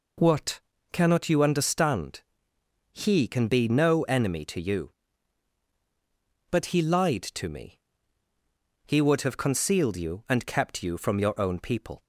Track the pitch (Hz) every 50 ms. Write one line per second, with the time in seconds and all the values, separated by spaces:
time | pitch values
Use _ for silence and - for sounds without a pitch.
0 | _ _ _ - 170 165 156 143 - - - - _ _ _ _ _ _ - -
1 | 175 170 170 165 - - 160 147 147 147 143 143 135 - - - 165 151 135 95
2 | 76 65 - - _ _ _ _ _ _ _ _ _ _ _ _ _ _ _ -
3 | - 214 208 170 120 - - 131 117 104 131 127 117 113 117 131 160 165 165 160
4 | 143 - 131 127 117 98 85 78 76 - - 92 82 92 101 95 73 67 _ _
5 | _ _ _ _ _ _ _ _ _ _ _ _ _ _ _ _ _ _ _ _
6 | _ _ _ _ _ _ _ _ _ _ - 175 - - - 175 160 156 175 180
7 | 190 180 127 90 - - _ - - 85 73 65 58 - _ _ _ _ _ _
8 | _ _ _ _ _ _ _ _ _ _ _ _ _ _ _ _ _ - 147 151
9 | 147 143 143 - - 139 - - - 143 131 - - - 202 185 160 113 92 90
10 | 85 80 85 101 - - 131 120 - - - 143 127 - - - - 87 85 85
11 | - 113 101 101 101 104 - - 101 92 90 87 - - 123 113 _ - 73 -
12 | _